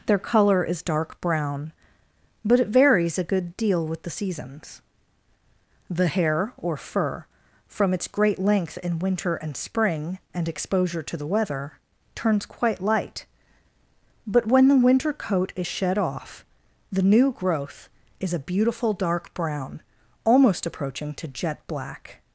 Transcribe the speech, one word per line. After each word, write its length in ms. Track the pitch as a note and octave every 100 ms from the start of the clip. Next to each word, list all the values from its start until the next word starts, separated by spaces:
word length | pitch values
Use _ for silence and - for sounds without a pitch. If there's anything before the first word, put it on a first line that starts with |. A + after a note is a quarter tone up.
| -
Their 100 | G3+
colour 460 | - A3 G3+ F#3
is 180 | - E3
dark 380 | - D#3 D#3+ -
brown, 500 | F3 D#3+ D3 C#3+ D#3 _ _ _ _ _ _ _
but 160 | G#3 A#3+
it 100 | B3
varies 500 | A#3+ C#4+ G3+ E3+ F3
a 40 |
good 320 | F3 F#3+ F3
deal 300 | - A3 F3
with 160 | D#3+ D#3+
the 60 | E3+
seasons. 720 | - G3 D#3 C3+ C#3+ - - _ _ _ _ _ _ _ _ _ _ _
The 180 | E3+
hair 480 | F3+ G3 E3 D#3 A3 -
or 200 | F3 D3
fur, 480 | - G3+ D3 C#3+ - _ _ _ _
from 260 | - G3
its 140 | F3+ -
great 320 | - G#3+ -
length 400 | F#3+ G#3 E3+ -
in 180 | F3 E3+
winter 340 | F#3 F#3 F#3
and 220 | E3 D3+ C#3
spring 600 | - - G#3+ D#3 D#3 F#3+ _
and 140 | F3+ E3
exposure 560 | - - F#3+ F3+ E3+
to 140 | D3 D3+
the 100 | D3
weather, 460 | G#3 A3 C#3 C#3+ _ _ _ _
turns 320 | - A3+ G#3+ -
quite 340 | - A#3 -
light; 440 | F#3+ A3 C3 - - _ _ _ _ _ _ _ _ _
but 220 | - A3+ A3
when 220 | C4 C4
the 100 | C#4
winter 340 | B3 C4 D#4
coat 380 | C#4+ - F#3+ F#3 -
is 100 |
shed 320 | F3 - F#3 F#3+
off, 480 | D#3+ C3 - - _ _ _ _ _
the 100 | F#3+
new 300 | F#3+ G#3+ C4+
growth 560 | - F#3 D#3 C#3 - - _ _ _
is 140 | F#3
a 60 | E3
beautiful 520 | C#3 F#3 A3 A3 A3+
dark 400 | G3+ F3+ E3+ -
brown, 500 | - E3 D3 C3+ C#3 _ _ _ _ -
almost 400 | B3+ C4 F3+ E3+
approaching 480 | - C#3 - D3
to 120 | D3 D3+
jet 400 | - E3 D3+ -
black. 520 | D3+ C3+ C#3 - - _